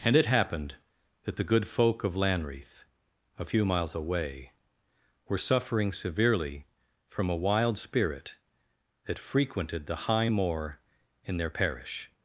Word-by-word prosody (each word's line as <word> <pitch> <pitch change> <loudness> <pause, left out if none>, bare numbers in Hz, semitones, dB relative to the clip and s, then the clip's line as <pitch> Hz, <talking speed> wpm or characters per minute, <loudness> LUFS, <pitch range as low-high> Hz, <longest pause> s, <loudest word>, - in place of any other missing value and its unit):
And 115 +3 +5
it 155 - +8
happened 85 - +1 0.5
that - - -4
the - - -1
good 115 -1 +3
folk 115 -1 +2
of 100 -3 -1
Lanreath, 85 -8 -2 0.5
a - - -5
few 110 -2 +2
miles 90 -4 0
away, 75 -6 -4 0.7
were - - 0
suffering 120 -5 +2
severely 90 -7 0 0.4
from 90 - -3
a 90 - +1
wild 105 +6 +2
spirit 90 - -2 0.7
that - - -4
frequented 95 - -1
the - - -5
high 115 0 +3
moor 80 -8 -1 0.4
in 90 -2 -4
their 85 -1 -1
parish. - - -3
95 Hz, 135 wpm, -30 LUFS, 80-115 Hz, 0.7 s, it